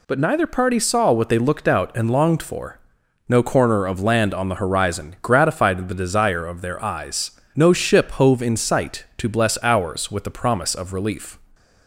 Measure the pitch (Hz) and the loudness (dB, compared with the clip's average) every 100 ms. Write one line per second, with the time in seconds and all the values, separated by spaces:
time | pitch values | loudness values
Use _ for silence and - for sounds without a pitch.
0 | _ 127 160 311 311 - 254 240 - 240 | _ -2 0 0 -2 0 0 0 0 2
1 | 214 117 113 117 123 151 - 117 90 - | 2 2 2 2 2 0 0 0 0 -2
2 | 113 131 160 165 - - 64 - _ _ | 0 2 2 0 -4 -12 -12 -16 _ _
3 | _ _ - 123 120 135 123 104 92 92 | _ _ 2 2 4 4 4 2 0 -2
4 | 101 117 104 90 95 90 92 95 92 85 | 0 2 0 -2 -4 -4 0 0 0 -2
5 | 76 - - 127 156 - 101 92 92 90 | -12 -12 0 4 2 2 0 0 -6 -6
6 | 90 104 107 87 85 87 92 90 107 82 | -2 0 0 -2 -6 -10 -10 -8 -8 -8
7 | 71 - - _ _ - 165 180 - 190 | -8 -8 -10 _ _ 2 4 4 4 2
8 | - - 135 127 120 110 - 151 85 - | 2 2 4 4 0 -2 0 -2 -4 -12
9 | - - 117 110 110 - 120 113 82 - | -16 -6 -4 0 0 0 0 0 0 -8
10 | - 101 - - 123 107 78 - 92 95 | -8 -6 -8 -4 -2 -2 -4 -8 -6 -4
11 | 107 98 - - _ _ _ _ | -4 -4 -10 -20 _ _ _ _